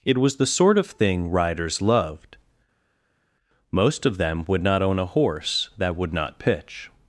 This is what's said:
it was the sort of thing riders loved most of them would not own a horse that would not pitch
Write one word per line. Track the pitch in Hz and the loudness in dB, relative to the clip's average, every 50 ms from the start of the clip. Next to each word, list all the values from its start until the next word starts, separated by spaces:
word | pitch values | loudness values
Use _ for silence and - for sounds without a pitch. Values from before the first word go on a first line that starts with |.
| _ | _
it | 131 131 | 0 2
was | 127 131 139 135 | 4 2 2 2
the | - 135 | 0 -2
sort | 131 - - 180 196 208 | 0 2 4 4 6 6
of | 202 180 | 4 0
thing | - - _ 110 98 92 90 87 85 | -2 -2 _ 2 2 2 0 -2 0
riders | 87 90 85 85 82 82 85 80 - - | 0 2 2 0 0 -4 -4 -6 -4 -2
loved | 95 107 117 117 87 78 78 - _ _ - _ _ _ _ _ _ _ _ _ _ _ _ _ _ _ _ _ _ _ _ _ _ _ _ _ _ _ | 2 2 2 2 0 -2 -8 -14 _ _ -20 _ _ _ _ _ _ _ _ _ _ _ _ _ _ _ _ _ _ _ _ _ _ _ _ _ _ _
most | - 90 101 139 151 - - | -2 0 0 0 0 0 -4
of | 139 101 | -4 -2
them | 90 87 80 82 85 80 95 | -2 -4 -2 -2 -6 -4 -2
would | 95 90 85 | -2 0 2
not | 98 98 95 95 | 0 0 2 0
own | 95 95 95 | 0 0 -2
a | 92 | -4
horse | 90 - 151 147 104 76 76 - - - - - - _ | -2 0 0 0 0 -2 -4 -8 -6 -6 -6 -8 -8 _
that | 110 95 90 85 | -4 -4 -4 -2
would | 87 90 82 80 | -4 -4 -4 -4
not | 82 76 - - _ | -4 -6 -6 -10 _
pitch | - 127 104 - - - - - - - _ _ _ | -2 -2 -2 -2 -6 -18 -20 -20 -20 -20 _ _ _